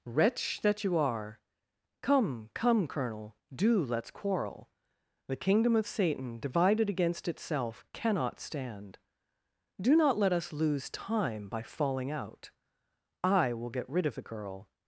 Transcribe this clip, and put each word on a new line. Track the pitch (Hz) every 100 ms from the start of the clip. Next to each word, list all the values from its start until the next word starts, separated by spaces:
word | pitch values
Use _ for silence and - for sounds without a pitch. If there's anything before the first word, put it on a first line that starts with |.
"Wretch | - 120 202 - - -
that | 208 208
you | 190 175
are!" | 139 113 107 110 _ _ _ _ _ _
"Come, | - 277 190 120 110
come, | - 240 233 160
colonel, | 151 123 107 107 _ _
do | 131 214 226
let's | 127 117 -
quarrel. | - 196 180 104 - - _ _ _ _ _ -
The |
Kingdom | 135 190 208 233
of | 226
Satan | 214 - 180 - 131 117
divided | 139 170 180 214 208
against | 185 170 175 -
itself | 156 - 147 117 - _
cannot | - 226 196 127 -
stand. | - 147 127 104 101 - _ _ _ _ _ _ _ -
Do | 196
not | 320 302 220
let | 202
us | 175 -
lose | 147 156 143 -
time | - - 220 147 107 101
by | 113
falling | 110 - 139 131 131
out. | 147 101 90 - _ _ _ _ _ _ _
I | 185 190 131
will | 117 120
get | 123 123
rid | 156
of | 156
the | -
girl. | - 110 101 95 98 _